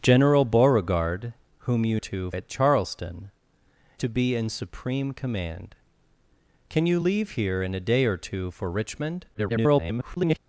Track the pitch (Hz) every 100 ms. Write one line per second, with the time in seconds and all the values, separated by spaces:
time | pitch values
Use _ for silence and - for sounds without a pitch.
0 | - 127 139 143 127 113 135 120 87 87
1 | 82 92 117 - _ _ - 120 113 110
2 | - 95 92 92 - - 139 135 90 -
3 | 85 85 101 _ _ _ _ _ _ -
4 | 123 117 127 120 110 - 95 - 127 131
5 | 139 131 131 110 85 85 95 - _ _
6 | _ _ _ _ _ _ _ 160 170 175
7 | 170 202 214 - 101 92 92 95 90 123
8 | 127 92 - 98 90 - 92 95 110 -
9 | 151 175 - - 104 113 113 143 82 117
10 | - 175 175 156